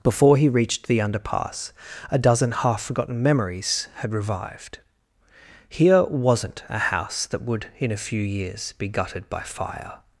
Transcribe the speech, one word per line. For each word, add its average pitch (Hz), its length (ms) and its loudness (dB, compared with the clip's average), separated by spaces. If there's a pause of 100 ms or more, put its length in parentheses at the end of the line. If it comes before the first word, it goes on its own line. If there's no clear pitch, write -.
Before 139 320 8
he 143 140 4
reached 120 380 0
the 117 120 2
underpass, - 720 -4 (380)
a 143 80 0
dozen 120 340 4
half 113 300 0
forgotten 120 400 -4
memories 107 760 0
had 107 180 -4
revived. 101 680 -6 (920)
Here 180 340 6
wasn't 123 680 0
a 110 80 -4
house - 500 -4
that - 160 -6
would, 117 240 -4 (100)
in 123 140 -2
a 104 60 -2
few 107 240 -4
years, 101 560 -6
be 101 120 -4
gutted 95 400 -6
by - 120 -6
fire. - 600 -10 (180)